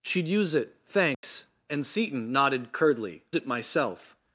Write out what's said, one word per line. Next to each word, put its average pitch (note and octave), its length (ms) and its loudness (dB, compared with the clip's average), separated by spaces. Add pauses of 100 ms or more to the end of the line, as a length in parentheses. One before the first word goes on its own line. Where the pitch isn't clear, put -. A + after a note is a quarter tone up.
SHE'D F3 240 -2
USE F#3 280 0
IT!" - 220 -2 (100)
"Thanks!" - 580 0 (240)
and D3 160 -4
Seaton C3+ 460 -2
nodded C3+ 400 0
curtly A2+ 500 0 (140)
"it - 120 -2
myself!" A#2+ 680 -2 (200)